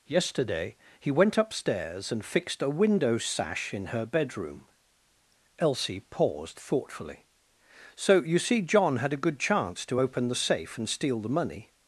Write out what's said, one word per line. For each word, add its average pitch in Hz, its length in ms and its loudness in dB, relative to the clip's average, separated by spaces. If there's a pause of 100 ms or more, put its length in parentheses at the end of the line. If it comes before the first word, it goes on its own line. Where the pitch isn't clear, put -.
"Yesterday 113 720 -2 (220)
he 147 120 -2
went 185 260 6
upstairs 98 720 -2
and 113 140 -4
fixed - 360 -2
a 139 80 0
window 151 480 4
sash - 560 -4
in 98 140 -6
her 113 180 -2
bedroom." 107 640 -4 (920)
Elsie 131 500 0
paused 82 480 -2
thoughtfully. - 680 -6 (720)
"So 185 280 4
you 160 160 2
see 240 220 2
John 165 360 4
had 135 160 0
a 147 40 -4
good 147 220 -2
chance 127 460 -2
to 127 160 0
open 127 280 0
the 120 80 -2
safe 90 420 -2
and 113 100 -4
steal 127 320 -2
the 107 100 -6
money." 117 420 -4 (160)